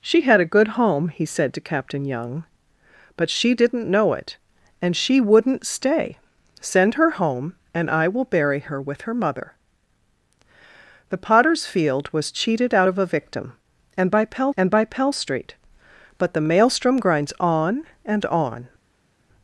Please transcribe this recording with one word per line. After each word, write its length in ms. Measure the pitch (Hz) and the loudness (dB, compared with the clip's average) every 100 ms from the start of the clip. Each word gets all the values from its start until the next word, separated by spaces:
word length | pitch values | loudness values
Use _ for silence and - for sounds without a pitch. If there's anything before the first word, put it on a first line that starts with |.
"She 180 | - 339 | 2 2
had 200 | 262 208 | 6 4
a 40 | |
good 240 | 165 208 214 | 6 2 2
home," 400 | 226 226 143 170 | 2 2 2 -2
he 180 | - 156 | -4 -6
said 260 | - 139 | -2 -2
to 80 | - | -4
Captain 460 | - 147 - 143 139 | -6 -6 -4 -6 -6
Young. 380 | 123 120 143 - _ _ _ _ _ _ - | -6 -6 -10 -12 _ _ _ _ _ _ -6
"But 120 | 165 | -4
she 240 | - 240 | 0 0
didn't 380 | 240 240 240 190 | 4 2 2 0
know 220 | 196 202 | 2 2
it, 220 | 117 - - _ _ _ _ | 0 -8 -20 _ _ _ _
and 160 | 180 175 | -4 -2
she 240 | - 262 | 2 2
wouldn't 420 | 208 220 233 269 | 6 4 4 -4
stay. 540 | - - 262 320 - - _ _ _ _ | -6 -4 -2 0 -2 -10 _ _ _ _
Send 360 | - 185 196 | 0 2 4
her 160 | 285 320 | 4 0
home, 420 | 302 165 123 151 - _ | 2 -4 -2 -8 -12 _
and 120 | 170 165 | -4 -2
I 200 | 160 165 | 0 0
will 180 | 226 | -2
bury 360 | 262 180 143 143 | -2 0 0 -2
her 200 | - 139 | -4 -8
with 200 | 139 147 | -6 -8
her 120 | - | -6
mother." 400 | 240 175 135 - _ _ _ _ _ _ _ _ _ _ _ - - - - _ | -2 -2 -4 -12 _ _ _ _ _ _ _ _ _ _ _ -20 -20 -20 -20 _
The 120 | 190 | -10
Potter's 460 | - 220 302 330 - | 2 2 2 -2 -4
Field 420 | 190 151 135 147 | -2 -2 -2 -4
was 200 | 156 147 | -6 -6
cheated 420 | - - 226 247 | -6 -4 -2 0
out 160 | 214 185 | 2 2
of 100 | 185 | 0
a 100 | 185 | -2
victim, 480 | 156 _ - 107 - _ _ _ - | -4 _ -12 -12 -18 _ _ _ -4
and 120 | 185 | 0
by 160 | 214 | 0
Pell 280 | 214 - 262 277 | -2 -2 -4 0
and 120 | 185 | 2
by 160 | 214 | 2
Pell 280 | 220 - 269 | 0 -2 -2
street. 440 | 277 - 131 - - _ _ _ - - _ | -2 -6 -6 -8 -20 _ _ _ -20 -20 _
But 160 | 175 | -2
the 80 | 160 | 0
maelstrom 580 | 156 175 240 - 247 262 | 2 4 4 2 0 2
grinds 340 | 190 151 147 - | 2 0 -2 -2
on 460 | 175 160 160 254 320 _ | 0 0 0 -2 -8 _
and 220 | - 214 | -4 -4
on. 440 | - 165 135 117 127 _ _ _ _ _ _ _ | 0 -2 -2 -6 -16 _ _ _ _ _ _ _